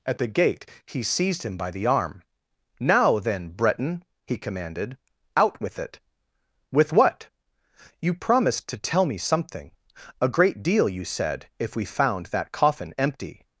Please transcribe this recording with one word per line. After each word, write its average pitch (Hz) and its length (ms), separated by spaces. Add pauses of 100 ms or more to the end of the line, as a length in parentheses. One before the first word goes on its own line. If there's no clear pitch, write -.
At 131 140
the 131 80
gate, 117 420 (200)
he 123 160
seized 180 400
him 95 140
by 90 120
the 98 160
arm. 113 380 (560)
"Now, 160 400
then, 95 300
Breton!" 117 540 (220)
he 127 100
commanded. 95 640 (400)
"Out 196 240
with 98 160
it!" - 220 (720)
"With 147 200
what?" - 380 (720)
"You 175 160
promised 220 540
to - 100
tell 185 260
me 113 140
something, - 540 (460)
a 127 80
great 165 360
deal, 170 260
you 90 160
said, 73 540
if - 160
we 107 100
found 107 480
that 92 180
coffin 147 460
empty. 135 480 (160)